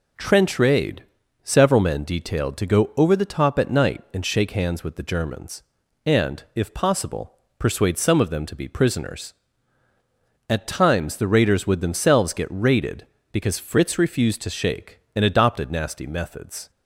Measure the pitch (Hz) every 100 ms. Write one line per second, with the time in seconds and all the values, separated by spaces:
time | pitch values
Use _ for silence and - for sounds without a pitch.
0 | _ - - 202 190 - 123 139 52 -
1 | _ _ _ _ - - 139 123 90 73
2 | 76 87 - 80 69 71 92 104 110 -
3 | 160 196 196 - 143 139 - 135 117 60
4 | _ 95 - - 104 92 87 85 82 82
5 | - 87 78 60 - - _ _ _ _
6 | 156 139 71 71 - - 107 - 185 190
7 | - 53 - _ _ _ 117 - 98 85
8 | - 165 92 78 73 69 67 - 127 87
9 | 65 - - _ _ _ _ _ _ _
10 | _ _ _ _ - 113 - - 180 107
11 | 76 - 101 110 110 98 - 92 85 87
12 | 165 135 87 - 82 95 123 127 65 -
13 | - _ _ 107 104 - - 151 165 -
14 | 170 - 117 - - - 95 - - _
15 | _ 107 104 110 117 - 67 82 78 -
16 | 65 85 85 - - - - _